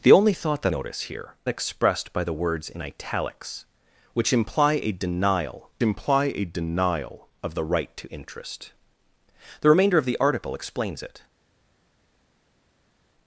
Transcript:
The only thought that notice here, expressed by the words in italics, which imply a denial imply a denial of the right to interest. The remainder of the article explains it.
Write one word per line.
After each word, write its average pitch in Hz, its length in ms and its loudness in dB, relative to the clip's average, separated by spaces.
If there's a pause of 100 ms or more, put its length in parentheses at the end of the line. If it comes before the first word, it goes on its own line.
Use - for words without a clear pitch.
The 123 80 10
only 196 220 8
thought 151 300 -2
that 90 100 2
notice 67 360 -2
here, - 320 -12 (120)
expressed - 640 0
by 90 120 -2
the 85 80 -2
words 82 360 -2
in 82 140 -10
italics, - 800 -6 (480)
which - 200 0
imply 147 420 2
a 123 160 -2
denial 92 800 -2 (100)
imply 135 440 0
a 104 180 -2
denial 85 840 -2 (140)
of 80 100 -4
the 82 100 -2
right 80 340 -2
to - 120 -14
interest. - 640 -14 (880)
The 151 80 4
remainder 185 300 4
of 127 80 0
the 123 120 0
article 123 360 0
explains 95 480 -6
it. - 220 -16 (2000)